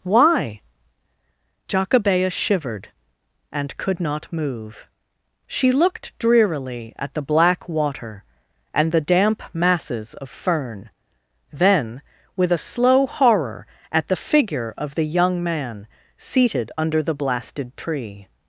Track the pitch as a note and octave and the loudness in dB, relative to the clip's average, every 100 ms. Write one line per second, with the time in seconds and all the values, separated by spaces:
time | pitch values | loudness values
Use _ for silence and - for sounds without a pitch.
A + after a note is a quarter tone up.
0 | F3+ G#3+ D4+ D4+ B2+ G#2+ _ _ _ _ | 4 4 6 4 -2 -8 _ _ _ _
1 | _ _ _ _ _ _ - F#3+ F#3+ B3 | _ _ _ _ _ _ -4 -2 2 2
2 | G3+ F#3 F#3 - - F#3+ C#3+ G#2 - _ | 4 2 0 -2 0 0 -2 -8 -12 _
3 | _ _ _ _ _ D3 C#3+ - - F3+ | _ _ _ _ _ -6 -6 -4 -4 -2
4 | E3 D3+ - E3 D3 A#2+ G#2+ - - _ | -2 -4 -6 -4 -4 -4 -10 -14 -20 _
5 | _ _ _ _ _ - B3+ C4+ F4 - | _ _ _ _ _ 0 2 4 2 0
6 | - _ A3+ A#3+ G#3 D3+ C3 B2 A2+ - | -16 _ 4 4 4 0 -4 -8 -10 -8
7 | C#3+ D#3 C#3 D#3 E3+ F3+ - D#3 D3 C3 | -6 -4 0 4 4 2 -4 -2 -2 -2
8 | A#2 G#2 _ _ _ _ _ - D#3+ D#3+ | -10 -12 _ _ _ _ _ 0 2 0
9 | D3 F3+ G#3 A3 - E3 F3 F3+ - A#2 | 2 2 2 0 -6 -2 0 0 -2 -6
10 | G#2+ - C#3 - - D#3+ B2+ G#2 G#2 _ | -6 -12 -14 -6 -2 -2 -2 -10 -14 _
11 | _ _ _ _ _ C#3 F#3 F#3 A2+ B2 | _ _ _ _ _ 2 4 4 0 -10
12 | _ _ _ - F3+ E3+ - - B3 C4 | _ _ _ -2 0 0 -2 0 4 4
13 | C4+ - B3+ G3+ B2 G2 - _ _ D#3+ | 2 2 4 4 0 -8 -14 _ _ -2
14 | - F#3 - D4+ A3 C#3 A2+ - D3 D3+ | 0 -6 2 2 2 -4 -4 -6 -6 -2
15 | D#3 E3+ F3+ F3+ F3 E3 B2+ G#2+ G2+ _ | 0 2 2 0 -2 -4 -4 -8 -14 _
16 | _ _ - B3+ B3 B2+ A2+ - D#3+ D#3 | _ _ -2 2 2 0 -4 -2 0 0
17 | D3+ D3 C#3 B2 - - B2 - - D3 | 0 -2 -2 -2 -4 -8 -8 -8 -6 -6
18 | A2+ G2+ G2 _ | -8 -12 -20 _